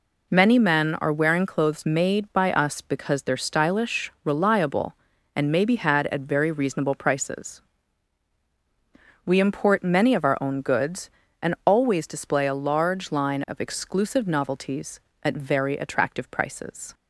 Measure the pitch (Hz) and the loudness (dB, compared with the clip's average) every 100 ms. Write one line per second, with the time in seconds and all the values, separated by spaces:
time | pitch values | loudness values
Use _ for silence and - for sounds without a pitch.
0 | _ _ _ 180 202 247 202 160 156 156 | _ _ _ 4 6 6 6 4 2 0
1 | 156 151 156 170 190 - 156 151 156 160 | -2 2 2 2 0 0 0 0 -2 0
2 | 180 208 208 190 190 - 147 - _ 147 | 2 0 -2 0 0 0 -2 -4 _ -6
3 | - 143 - 131 - 156 156 202 233 - | -2 -4 -2 -4 -2 0 0 0 -2 -6
4 | - _ 156 147 196 220 151 - - _ | -8 _ -4 0 2 2 0 -2 -6 _
5 | _ _ _ - 147 160 214 240 160 147 | _ _ _ -4 0 2 2 0 2 0
6 | 143 143 135 143 156 151 139 - 139 139 | 0 -6 -2 0 0 -2 -4 -2 -4 0
7 | 151 139 - - - - _ _ _ _ | -2 -2 -4 -10 -14 -20 _ _ _ _
8 | _ _ _ _ _ _ _ _ _ _ | _ _ _ _ _ _ _ _ _ _
9 | - _ - 185 202 - 202 196 180 180 | -20 _ 0 2 2 2 2 2 2 2
10 | 240 220 143 135 135 139 131 123 143 180 | 4 2 2 0 -2 -4 0 0 0 -6
11 | - _ _ _ 165 - - 208 262 180 | -14 _ _ _ -4 0 4 4 4 0
12 | - 156 - 143 139 139 143 151 170 190 | -2 -12 -2 0 0 -2 -2 0 0 -2
13 | 185 147 139 139 139 - - - - 190 | -4 -2 -2 -2 -6 -8 -8 -8 -4 -2
14 | 208 269 196 151 135 139 - 139 156 - | 0 -2 0 -2 -2 -6 -6 -8 -8 -18
15 | _ _ 151 147 135 139 135 139 - - | _ _ -4 -4 -2 0 0 -4 -4 -2
16 | 90 - - - - - - - - - | -2 -2 -8 -6 -6 -8 -14 -14 -20 -20